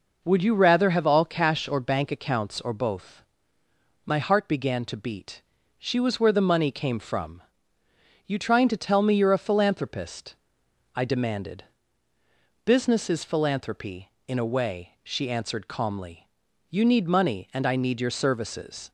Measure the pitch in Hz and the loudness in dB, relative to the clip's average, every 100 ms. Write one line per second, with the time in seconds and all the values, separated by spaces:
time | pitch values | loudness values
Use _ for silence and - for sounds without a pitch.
0 | _ _ 170 190 202 208 185 170 196 170 | _ _ 0 2 2 4 6 6 4 2
1 | 151 151 165 - 160 156 - 143 120 135 | 4 4 2 0 0 0 -2 -4 0 -2
2 | 143 147 - 120 104 - 120 107 123 95 | -2 -6 -2 -2 -2 -6 -8 -4 -4 -4
3 | - - _ _ _ _ _ _ _ _ | -10 -20 _ _ _ _ _ _ _ _
4 | - 151 - 202 - 147 135 123 120 110 | -4 -4 2 0 2 -2 -2 -2 -6 -8
5 | 120 101 - - _ _ _ _ - 247 | -8 -10 -12 -20 _ _ _ _ -4 -2
6 | 247 - 220 202 190 170 147 - 139 113 | -2 2 2 4 2 2 0 -2 -4 -4
7 | - 107 80 85 _ _ _ _ _ _ | -4 -6 -6 -14 _ _ _ _ _ _
8 | _ _ - 202 - 233 254 214 - 202 | _ _ -8 -6 2 4 4 0 2 2
9 | 208 208 196 190 - 208 202 196 135 101 | 4 4 4 2 2 2 2 0 -6 -8
10 | 85 - - - _ _ _ _ _ - | -10 -12 -18 -20 _ _ _ _ _ -6
11 | 127 127 117 101 87 90 - _ _ _ | -2 -2 -2 -4 -8 -14 -18 _ _ _
12 | _ _ _ _ _ _ - 254 - 226 | _ _ _ _ _ _ 2 2 4 0
13 | - 165 - 160 151 135 - 104 107 90 | 0 -4 -2 0 0 -2 -6 -8 -10 -12
14 | 98 _ - 127 117 127 117 92 - _ | -18 _ -8 -4 -2 -2 -2 -6 -14 _
15 | - - 131 120 110 110 - - 110 101 | -12 -8 -4 -4 -4 -10 -8 -6 -4 -4
16 | 90 82 _ _ _ _ _ 175 233 240 | -10 -16 _ _ _ _ _ 0 2 2
17 | 170 180 175 98 - 135 131 127 127 120 | 2 2 2 -2 -6 -2 0 0 0 -2
18 | 123 - 139 117 107 90 - - - | -4 0 0 0 -6 -10 -14 -16 -16